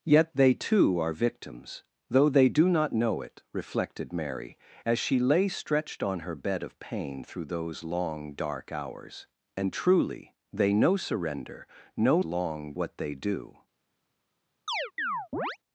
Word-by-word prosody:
Yet 160 Hz, 0 st, +5 dB
they 130 Hz, -2 st, +7 dB
too 200 Hz, -, +4 dB
are 80 Hz, -1 st, 0 dB
victims, 80 Hz, -, -4 dB, 0.2 s
though 140 Hz, +3 st, +6 dB
they 135 Hz, -2 st, +7 dB
do 160 Hz, +7 st, +5 dB
not 155 Hz, -6 st, +2 dB
know 115 Hz, 0 st, +1 dB
it," -, -, -13 dB
reflected -, -, -4 dB
Mary, -, -, -5 dB, 0.3 s
as 115 Hz, 0 st, +3 dB
she 130 Hz, -, +2 dB
lay 160 Hz, +10 st, +4 dB
stretched 150 Hz, -3 st, -2 dB
on 95 Hz, -3 st, -1 dB
her 85 Hz, +1 st, -6 dB
bed 70 Hz, -, -3 dB
of -, -, -10 dB
pain 70 Hz, -2 st, -6 dB
through -, -, -8 dB
those 85 Hz, -1 st, -5 dB
long 80 Hz, -3 st, -4 dB
dark 70 Hz, -2 st, -6 dB
hours," -, -, -8 dB, 0.3 s
and 95 Hz, 0 st, -1 dB
truly' 185 Hz, 0 st, +2 dB, 0.2 s
they 100 Hz, -1 st, +3 dB
NO 135 Hz, -, +5 dB
SURRENDER 80 Hz, -, -5 dB, 0.3 s
know -, -, +5 dB
long 80 Hz, -3 st, -4 dB
what -, -, -4 dB
they 75 Hz, -, -4 dB
do. 100 Hz, +9 st, -5 dB
100 Hz, 140 wpm, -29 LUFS, -, 0.3 s, they